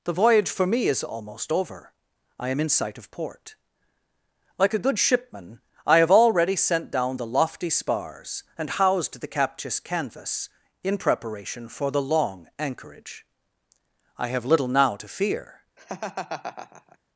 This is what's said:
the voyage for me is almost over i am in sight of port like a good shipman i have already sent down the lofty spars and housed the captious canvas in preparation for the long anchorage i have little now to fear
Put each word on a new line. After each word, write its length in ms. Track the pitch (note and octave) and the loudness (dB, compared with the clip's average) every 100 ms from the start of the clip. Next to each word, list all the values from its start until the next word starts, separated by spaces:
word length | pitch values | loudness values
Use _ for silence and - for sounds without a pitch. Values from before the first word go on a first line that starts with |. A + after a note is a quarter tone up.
the 100 | - | -4
voyage 360 | E3 A3+ A3+ F#3 | 4 6 6 2
for 160 | - | -2
me 220 | F#3 A#3+ F#3+ | 0 2 2
is 160 | C3 | 0
almost 500 | - - G#2+ A2 - | -4 -8 -10 -10 -2
over 400 | E3 E3 F2+ - _ _ _ _ - | -2 -2 -8 -16 _ _ _ _ -6
i 100 | B2+ | -2
am 100 | C3+ | 0
in 120 | D#3 | 0
sight 280 | - A2 - | 0 -2 -6
of 140 | - | -14
port 440 | - D3+ - - - _ _ _ _ _ _ _ _ _ - | -8 -8 -8 -20 -20 _ _ _ _ _ _ _ _ _ 0
like 140 | G3 | 2
a 140 | G#3+ A3+ | 2 0
good 120 | A3+ | 2
shipman 640 | - B3 - G2+ F2+ A2+ _ _ - | 2 2 0 -14 -14 -18 _ _ 4
i 120 | E3 | 6
have 120 | D#3+ | 8
already 460 | G3 A#3 F#3 E3+ F#3+ | 8 8 4 2 0
sent 340 | - E3+ D#3 | 0 -2 0
down 280 | C3 B2+ C3 | -2 -2 -2
the 80 | A2+ | -2
lofty 420 | B2+ D#3 - E3+ | 0 0 -2 -4
spars 760 | - - A2+ E2+ D2 - - - - | -2 0 -2 -2 -12 -12 -14 -12 -8
and 120 | D3+ | -6
housed 500 | - F#3+ F#3+ D3 B2 | 2 2 2 -2 -8
the 80 | - | -6
captious 500 | D3+ C3+ - C3 - | 0 -2 -2 -8 -8
canvas 680 | - F3 C3 - - - - _ _ _ | -4 -4 -4 -8 -8 -8 -10 _ _ _
in 120 | F#3+ G3+ | -4 0
preparation 720 | D3+ B2 A#2 G#2 G2 B2 A#2 | 0 0 -2 -8 -10 -12 -12
for 240 | - C#3 | -4 -2
the 80 | C#3 | 0
long 480 | C3+ D#3 A#2+ F#2 E2+ - | 2 2 0 -4 -16 -8
anchorage 680 | D3 B2 - D3 - - _ _ _ _ _ _ _ _ _ - | -8 -6 -12 -16 -18 -18 _ _ _ _ _ _ _ _ _ -6
i 120 | A#2+ | -2
have 180 | B2+ A#2 | -2 4
little 220 | D#3 B2+ | 4 4
now 280 | C3 C3+ | 4 4
to 140 | G2+ G#2+ | 2 -12
fear 560 | - G#3 C3 - - _ _ - G3 G3+ G3 E3+ D#3 - - - - _ _ _ | -2 -2 -2 -6 -20 _ _ -14 -8 -8 -8 -10 -10 -10 -12 -18 -20 _ _ _